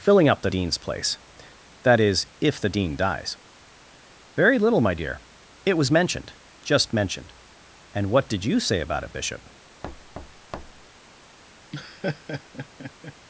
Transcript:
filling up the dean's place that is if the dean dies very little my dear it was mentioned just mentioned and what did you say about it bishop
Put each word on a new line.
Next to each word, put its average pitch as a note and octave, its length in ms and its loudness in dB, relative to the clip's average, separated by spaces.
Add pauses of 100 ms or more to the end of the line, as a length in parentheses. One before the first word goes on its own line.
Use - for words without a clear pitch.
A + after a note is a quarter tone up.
filling G3 260 6
up A2+ 140 2
the G2+ 80 -2
dean's F#2 320 -2
place - 400 -6 (640)
that A#2+ 160 6
is G2+ 280 2 (140)
if D3 200 0
the G#2 80 0
dean F2 260 -2
dies F2+ 420 -4 (1000)
very A3 200 4
little G#3 240 2
my F#2+ 140 2
dear D2+ 240 -6 (460)
it F#3 120 2
was C#3 140 2
mentioned D#3+ 440 0 (280)
just - 320 0
mentioned G2 380 -2 (600)
and G2+ 140 -2
what C3 200 0
did G2 160 -4
you F3 160 0
say G2 220 -2
about C#2+ 240 -6
it - 80 -18
bishop - 360 -10 (3750)